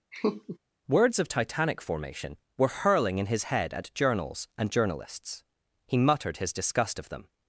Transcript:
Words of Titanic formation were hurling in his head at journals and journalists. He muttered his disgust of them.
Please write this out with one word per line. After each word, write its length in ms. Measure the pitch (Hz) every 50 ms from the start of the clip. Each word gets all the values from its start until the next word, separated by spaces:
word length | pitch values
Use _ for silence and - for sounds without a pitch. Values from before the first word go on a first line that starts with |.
| _ _ - - - 214 208 208 _ - - _ _ _ _ _ _
Words 300 | - 131 180 233 254 226
of 100 | - 170
Titanic 540 | - - 131 113 - - - 160 160 - -
formation 560 | - - 85 78 76 67 - - - 69 73 _ _ _ _ -
were 240 | 131 - - - -
hurling 340 | 202 202 170 120 95 92
in 80 | 98 101
his 200 | 98 117 107 -
head 280 | - 135 113 87 - -
at 160 | 65 90 - _
journals 520 | - 143 131 120 98 78 64 - - - _ _
and 140 | - 113 104
journalists. 720 | - 120 113 98 82 67 - - - - _ - - - _ _ _ _ _ _ _ _ _
He 100 | _ -
muttered 400 | 123 127 143 151 143 - 95 80
his 160 | - 98 87 -
disgust 460 | - 90 - - - 113 - - -
of 100 | 78 -
them. 160 | 73 65 - _ _ _ _